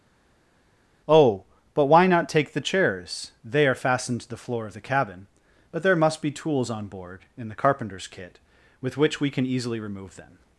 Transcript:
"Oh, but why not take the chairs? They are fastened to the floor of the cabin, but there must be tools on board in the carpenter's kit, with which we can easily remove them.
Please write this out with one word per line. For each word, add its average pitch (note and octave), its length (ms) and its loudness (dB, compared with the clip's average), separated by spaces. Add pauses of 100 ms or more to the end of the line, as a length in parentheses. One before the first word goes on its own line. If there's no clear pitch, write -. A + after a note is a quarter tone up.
(1080)
"Oh, C3+ 360 6 (300)
but D3+ 100 2
why D#3+ 220 6
not E3+ 240 2
take D#3 240 0
the D3 80 -4
chairs? G#2+ 680 -2 (120)
They C3+ 220 2
are B2+ 80 2
fastened B2+ 480 -2
to - 60 -20
the A2+ 100 -12
floor A#2 260 -8
of G#2 80 -14
the G#2+ 80 -14
cabin, G2+ 460 -4 (440)
but E3 120 -8
there F#3 140 2
must D#3 260 2
be D3+ 80 -2
tools C3+ 400 -4
on G#2+ 160 -8
board F#2 400 -16 (100)
in A2+ 140 -12
the G#2+ 100 -14
carpenter's A2+ 460 -2
kit, - 320 -18 (420)
with B2+ 160 -6
which D3+ 240 2
we C#3+ 100 0
can C3 140 -2
easily B2 360 -4
remove G2 360 -12
them. F2 220 -20 (200)